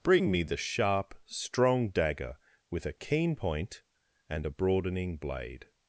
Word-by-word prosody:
Bring 185 Hz, 0 st, +6 dB
me 90 Hz, -2 st, +3 dB
the 75 Hz, -, -3 dB
sharp, 100 Hz, -1 st, +1 dB
strong 125 Hz, -2 st, +2 dB
dagger 80 Hz, -6 st, 0 dB, 0.3 s
with -, -, -5 dB
a -, -, -3 dB
keen 160 Hz, +2 st, +1 dB
point 80 Hz, -, -4 dB, 0.5 s
and 75 Hz, 0 st, -3 dB
a -, -, -2 dB
broadening 90 Hz, +1 st, 0 dB
blade. 65 Hz, -4 st, -8 dB
95 Hz, 145 wpm, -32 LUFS, 75-125 Hz, 0.5 s, Bring